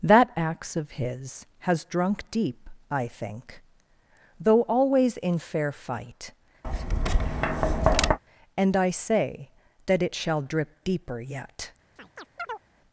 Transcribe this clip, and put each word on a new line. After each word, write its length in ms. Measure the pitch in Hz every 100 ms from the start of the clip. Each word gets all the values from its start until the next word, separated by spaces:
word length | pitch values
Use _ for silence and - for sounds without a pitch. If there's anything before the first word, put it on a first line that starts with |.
That 280 | 165 220 247
axe 400 | - 165 160 -
of 160 | 170 151
his 540 | - 123 123 131 - - _
has 260 | - 170
drunk 380 | - 170 180 202 -
deep, 380 | 226 175 - - - _
I 180 | 143 117
think, 540 | - 107 110 - - _ _ _ _ _ _ _ _
though 220 | 170 226
always 560 | - 240 269 269 254 -
in 220 | 180 170
fair 320 | - 160 147
fight, 600 | - - 117 120 - - _ _ _ - - - - - - - - - - - - - - - - _ _ _ -
and 200 | 196 190
I 140 | 185
say 600 | 175 - 220 131 - 139 _ _ _ -
that 160 | 185
it 120 | 175
shall 280 | - - 151
drip 280 | 135 160 143 _
deeper 360 | - 180 - 120
yet. 520 | 131 139 - - - _ _ - 208 - 330 - 679 440 _ _ _